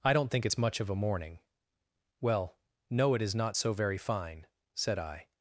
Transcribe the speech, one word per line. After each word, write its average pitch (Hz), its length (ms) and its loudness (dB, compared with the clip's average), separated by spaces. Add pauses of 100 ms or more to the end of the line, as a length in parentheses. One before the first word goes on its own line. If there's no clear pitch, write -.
I 135 100 6
don't 143 180 2
think 123 160 2
it's 110 120 0
much 117 220 0
of 104 100 -2
a 98 60 0
morning." 92 460 -2 (800)
"Well, 107 340 0 (340)
no 127 260 4
it 110 60 0
is 104 140 0
not 113 220 0
so 110 180 0
very 101 240 0
fine," 82 480 -4 (300)
said 101 240 -2
I. 80 280 -10 (140)